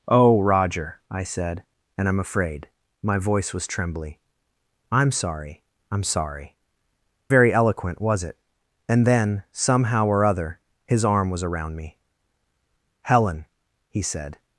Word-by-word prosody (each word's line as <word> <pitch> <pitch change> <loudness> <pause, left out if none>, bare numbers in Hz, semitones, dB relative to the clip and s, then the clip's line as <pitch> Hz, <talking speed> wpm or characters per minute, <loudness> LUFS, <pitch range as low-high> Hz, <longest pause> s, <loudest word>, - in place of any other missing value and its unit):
"Oh, 120 -3 +7
Roger," 95 -3 +1
I 95 0 -6
said 85 -1 -6 0.4
and 95 - 0
I'm 95 0 +1
afraid 85 -6 -4 0.4
my 100 -1 0
voice 100 0 -1
was 90 0 -5
trembly 80 -4 -7 0.7
"I'm 135 +3 +4
sorry. 80 - -5 0.3
I'm 100 0 -2
sorry." 75 -6 -4 0.7
Very 125 -4 +7
eloquent, 105 -6 +1
was 110 -4 0
it? 80 - -11 0.5
And 115 +1 +4
then, 105 -5 +2
somehow 120 -4 +2
or 100 0 +3
other, 90 -5 -1 0.3
his 115 -2 +1
arm 100 -4 +2
was 90 0 -5
around 80 -3 -5
me. 80 0 -13 1.0
"Helen," 105 -11 +2 0.4
he - - -4
said. - - -6
95 Hz, 130 wpm, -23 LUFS, 85-110 Hz, 1.0 s, Oh